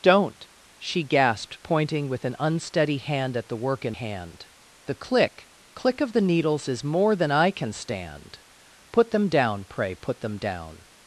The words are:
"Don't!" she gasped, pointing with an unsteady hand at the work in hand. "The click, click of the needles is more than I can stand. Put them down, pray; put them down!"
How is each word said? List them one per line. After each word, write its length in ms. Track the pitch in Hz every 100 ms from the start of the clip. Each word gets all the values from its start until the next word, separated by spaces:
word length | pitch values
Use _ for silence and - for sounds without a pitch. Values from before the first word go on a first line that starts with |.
"Don't!" 440 | 185 196 156 - - - - -
she 240 | - 180
gasped, 580 | 143 143 127 107 - -
pointing 480 | - 160 156 156 143
with 160 | 127
an 100 | 131 123
unsteady 580 | 156 165 - 170 151 139
hand 400 | 147 143 131 120
at 120 | -
the 60 |
work 300 | 117 131 135
in 100 | 123
hand. 560 | 107 117 98 85 78 - - - - -
"The 100 | 135
click, 540 | - 247 - - - - - -
click 240 | 254 254
of 140 | 277
the 60 | 226
needles 480 | 190 170 156 151 -
is 140 | 123
more 320 | 143 165 214
than 160 | 202 156
I 220 | 147 147
can 200 | - 117
stand. 680 | 104 - 101 87 73 - - - - - - -
Put 220 | 226 233
them 160 | 214 202
down, 380 | 151 120 101 95
pray; 280 | - 101
put 260 | 92 - 120
them 160 | 113 101
down!" 480 | 104 90 80 78 - -